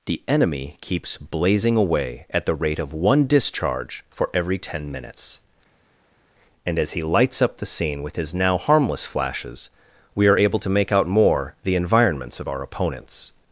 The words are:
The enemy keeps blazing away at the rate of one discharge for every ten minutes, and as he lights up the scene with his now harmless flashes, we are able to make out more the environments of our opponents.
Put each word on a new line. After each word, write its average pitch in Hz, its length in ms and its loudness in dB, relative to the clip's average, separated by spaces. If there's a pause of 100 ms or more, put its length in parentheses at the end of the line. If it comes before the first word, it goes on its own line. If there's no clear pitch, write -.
The 87 200 -4
enemy 80 540 0
keeps - 360 -6
blazing 98 600 0
away 73 540 0
at 85 160 -2
the 82 80 0
rate 78 240 -2
of 76 140 -6
one 113 340 2
discharge 69 800 0
for - 240 -4
every 90 240 -2
ten 76 340 -8
minutes, - 500 -6 (1200)
and 85 140 -2
as 76 140 0
he 82 100 -4
lights 92 400 2
up - 160 0
the - 80 -6
scene 73 380 0
with 76 120 -8
his 80 200 -4
now 92 200 2
harmless 127 480 2
flashes, 64 680 -6 (440)
we 101 140 4
are 101 100 6
able 101 240 2
to 95 100 -4
make 101 220 2
out 95 160 2
more 85 560 2
the 92 120 0
environments 87 640 2
of 73 80 -6
our 67 140 -4
opponents. - 720 -6 (200)